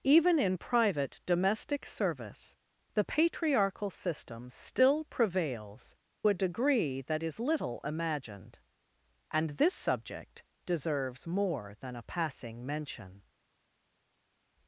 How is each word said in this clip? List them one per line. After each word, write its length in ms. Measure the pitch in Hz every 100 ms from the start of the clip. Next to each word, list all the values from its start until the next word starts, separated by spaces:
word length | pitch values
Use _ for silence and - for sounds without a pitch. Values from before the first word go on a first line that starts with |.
Even 360 | 262 311 320 330
in 180 | 196 185
private 640 | - 240 220 151 139 -
domestic 600 | - 175 185 220 - 285
service 680 | - - 196 139 107 - - - _ _ _
the 100 | -
patriarchal 880 | - - 330 - 311 262 196 - 202
system 600 | - 180 156 - 117 123
still 560 | - - - 254 302
prevails 920 | 311 - 214 175 156 117 104 110 - - _ _ 208
a 60 |
degree 680 | 185 185 175 269 262 151 131
that 220 | 139 156
is 160 | 165 151
little 420 | 247 320 147 120
imagined; 760 | - 156 165 147 131 101 98 - _ _ _ _ _ _ _
and 200 | 156 160
this 220 | 147 320
subject 720 | - - 123 - 85 - - _ _
deserves 600 | - 170 165 147 131 123
more 500 | 165 185 202 135 101 104
than 160 | 131
a 80 | 123
passing 600 | - 175 160 - 117 117
mention. 580 | 127 151 147 - 95 98 _ _ _ _ _ _ _ _ _ _ _ _ _ _